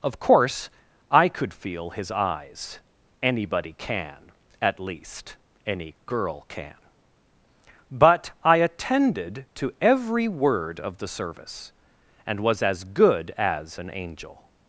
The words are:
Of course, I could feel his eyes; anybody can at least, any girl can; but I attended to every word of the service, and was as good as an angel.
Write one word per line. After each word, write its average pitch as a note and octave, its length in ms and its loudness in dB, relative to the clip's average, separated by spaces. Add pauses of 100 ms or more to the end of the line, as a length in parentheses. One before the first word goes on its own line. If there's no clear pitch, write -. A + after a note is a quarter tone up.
Of - 160 -4
course, C3+ 500 4 (420)
I E3 180 6
could C3 240 -6
feel E2+ 380 -8
his F#2+ 180 -8
eyes; F2+ 720 -4 (420)
anybody G2 520 -2
can D#2 580 -8 (280)
at G2+ 200 0
least, - 580 -12 (280)
any E2+ 300 -6 (120)
girl F2+ 420 -4
can; D2 280 -14 (1120)
but D#3 400 4 (120)
I E3 140 8
attended E3 960 0
to - 260 -6
every A#3 480 2
word A#2 520 0
of F2+ 180 -8
the G2+ 100 -8
service, - 640 -10 (540)
and G#2 140 -4
was A2 240 2
as F#2+ 200 0
good G2 540 2
as D#2+ 420 -2
an F2+ 140 -10
angel. D#2+ 560 -12 (200)